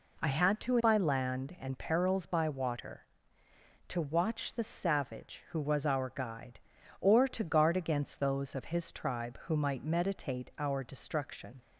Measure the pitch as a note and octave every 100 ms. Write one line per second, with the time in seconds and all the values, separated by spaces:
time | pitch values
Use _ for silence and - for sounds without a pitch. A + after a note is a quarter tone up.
0 | _ - C3 C#3+ F3+ G#3+ - B3 A3+ A3
1 | E3 C3+ B2+ B2+ C3+ F3+ C3 C3+ - E3
2 | F#3 F#3+ - E3+ D#3+ C3+ C3 A#2+ - -
3 | _ _ _ _ _ - - _ - F3+
4 | D3 D#3+ G3 - - - A3 - F3 D3
5 | C#3 A#2 - - - D#3+ C#3+ D3 C#3+ C3+
6 | C3 - B2 A2+ A#2+ - - - - -
7 | G3 A3 C4 - E3+ D#3 D#3 F3 E3 D3
8 | C#3+ - C#3 C#3 C#3 C3+ - E3+ - -
9 | D3 A#2+ A#2+ B2+ - D3+ C#3+ C3+ D3+ E3+
10 | F3+ G3 - B2+ B2+ - D3 C#3 B2+ C3
11 | - D#3 C#3 - G2+ C3 _